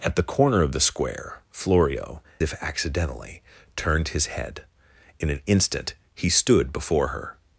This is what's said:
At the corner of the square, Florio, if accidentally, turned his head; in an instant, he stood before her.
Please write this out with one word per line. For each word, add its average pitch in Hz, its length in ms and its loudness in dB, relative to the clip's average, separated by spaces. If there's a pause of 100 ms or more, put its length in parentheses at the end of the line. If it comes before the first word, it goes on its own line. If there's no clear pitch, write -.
At - 120 -2
the 87 80 2
corner 123 400 4
of 69 80 2
the 65 80 -4
square, - 600 -4 (100)
Florio, 80 680 0 (200)
if 76 200 -2
accidentally, 71 800 -4 (340)
turned 78 340 0
his - 160 -2
head; - 380 -8 (560)
in 78 100 0
an 71 160 -2
instant, 92 480 2 (200)
he - 140 -2
stood 87 440 4
before 73 360 0
her. - 300 -10 (200)